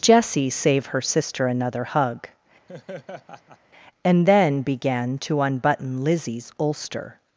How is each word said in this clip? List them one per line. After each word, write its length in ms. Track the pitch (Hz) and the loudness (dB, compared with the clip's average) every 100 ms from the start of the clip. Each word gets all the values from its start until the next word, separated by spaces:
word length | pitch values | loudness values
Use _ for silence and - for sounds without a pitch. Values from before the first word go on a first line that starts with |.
Jessie 480 | - 226 - 151 131 | 8 6 6 -2 -2
save 380 | - 156 139 - | 0 2 2 0
her 140 | 135 | -4
sister 440 | - 160 - - | -2 -2 -2 -2
another 380 | 127 123 123 117 | 0 0 -2 -4
hug, 480 | 120 151 127 120 - _ _ _ _ 180 - 180 - 185 - - _ - _ - - _ | -2 0 0 -2 -14 _ _ _ _ -20 -16 -16 -16 -18 -18 -20 _ -20 _ -20 -20 _
and 220 | 180 175 | 2 4
then 380 | 175 202 170 139 | 6 6 4 0
began 560 | 131 127 135 123 120 135 | -2 -2 -2 -2 -4 -6
to 240 | - 151 | -4 -2
unbutton 600 | 139 131 147 147 135 127 | 0 0 0 0 -4 -4
Lizzie's 480 | 143 170 131 117 - - | 0 -2 -2 -10 -12 -4
ulster. 600 | 151 147 - - - - _ | -4 -4 -8 -12 -12 -20 _